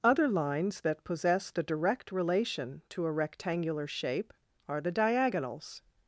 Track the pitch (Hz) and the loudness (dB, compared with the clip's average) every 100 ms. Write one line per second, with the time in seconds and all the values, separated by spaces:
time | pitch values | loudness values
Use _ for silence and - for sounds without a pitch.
0 | 226 269 294 190 143 143 190 - 160 156 | 6 4 4 2 2 0 -2 0 0 -2
1 | - 170 180 185 - - 151 156 175 247 | -4 0 2 2 0 -4 -2 0 0 0
2 | - 185 170 180 233 - 127 143 _ - | -4 -2 2 2 0 -4 -8 -10 _ -4
3 | 165 156 151 - 175 170 165 151 147 - | -2 0 -2 -4 -4 -2 -2 -2 -6 -4
4 | 139 139 220 - _ _ - 147 160 175 | -2 -2 -4 -14 _ _ -6 -4 -2 0
5 | 220 240 262 185 127 131 - - _ _ | 2 2 2 0 -4 -8 -14 -18 _ _